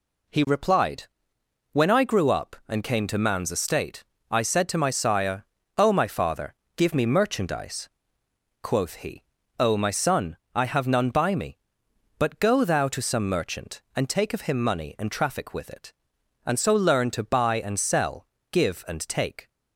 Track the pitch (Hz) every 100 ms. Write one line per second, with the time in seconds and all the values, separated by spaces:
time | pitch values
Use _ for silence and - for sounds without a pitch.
0 | _ _ _ 151 139 143 - 185 92 69
1 | - _ _ _ _ _ _ 143 160 247
2 | 262 214 139 90 - - - 110 - 113
3 | 104 104 110 95 85 87 - 151 90 -
4 | _ _ _ 113 117 170 180 170 143 -
5 | 117 101 98 98 _ _ _ - 214 185
6 | 113 - 85 78 71 _ _ - 170 147
7 | 117 156 208 - 90 64 50 - - _
8 | _ _ _ _ _ _ - 117 87 -
9 | 80 - _ _ _ - 120 107 104 -
10 | - 180 87 73 _ 113 123 143 127 127
11 | 127 151 175 180 73 - _ _ _ _
12 | _ _ 156 - 208 262 202 151 139 135
13 | - 120 98 90 80 - - - _ 123
14 | 135 190 214 220 - 131 117 90 76 -
15 | 110 - 156 - - 82 - - - _
16 | _ _ _ _ - 123 - 214 180 135
17 | 123 117 107 131 117 113 104 101 - 160
18 | 85 - _ _ _ 180 120 87 - 80
19 | - - 101 - - _ _